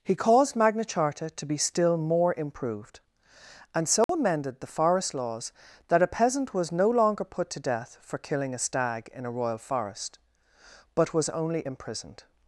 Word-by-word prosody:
He 190 - +1
caused 250 +7 +5
Magna 220 0 +4
Charta 160 -5 -2
to 155 -2 -10
be 150 0 -3
still 170 +3 +3
more 170 +2 +2
improved, 130 -8 -8 0.7
and 165 0 0
so 225 - +5
amended 155 - -1
the - - -13
Forest 175 +4 +2
Laws 120 -4 -6 0.4
that 170 0 +5
a 180 - +6
Peasant 255 +4 +1
was 175 -3 -1
no 185 +5 +3
longer 215 -4 +3
put 180 -2 -6
to - - -6
death 125 -4 -5
for 145 - -8
killing 140 -2 -4
a - - -10
stag 120 -4 -2
in 130 -2 -10
a - - -5
Royal 120 -2 -3
Forest, 115 -4 -5 0.8
but 165 -1 +2
was 155 -3 +2
only 160 0 -3
imprisoned. 125 -5 -10
160 Hz, 175 wpm, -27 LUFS, 130-185 Hz, 0.8 s, a